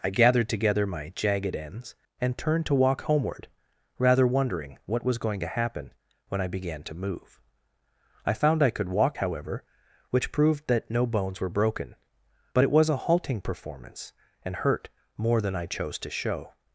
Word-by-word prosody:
I 95 - +1
gathered 120 +2 +5
together 105 -1 +2
my 75 -5 -6
jagged 100 0 -1
ends, 110 +11 -9 0.3
and 125 -1 0
turned 160 +3 0
to 140 - +3
walk 130 0 +3
homeward, 150 -3 0 0.5
rather 125 +1 +6
wondering 120 - -1
what 120 +4 -2
was 125 -2 +1
going 105 -3 -2
to 85 - -2
happen 95 - -3 0.4
when 100 - -2
I 95 - 0
began 90 -4 -6
to - - -8
move. 95 +1 -7 0.9
I - - +2
found 150 +7 +3
I 135 - +6
could 105 -4 -4
walk, 110 +10 +2
however, 90 -4 -4 0.5
which 125 0 +1
proved 150 0 +2
that 120 -3 +1
no 120 +2 +2
bones 100 -5 -2
were 95 - -2
broken; 110 +4 -1 0.6
but 130 +1 +6
it 135 - +4
was 155 +1 +6
a 140 -4 0
halting 165 - +1
performance, 65 -8 -9 0.3
and - - -5
hurt - - 0 0.3
more 115 +1 +2
than 100 -3 -2
I 85 -1 -3
chose - - -4
to - - -7
show. - - -4
110 Hz, 180 wpm, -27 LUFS, 95-130 Hz, 0.9 s, rather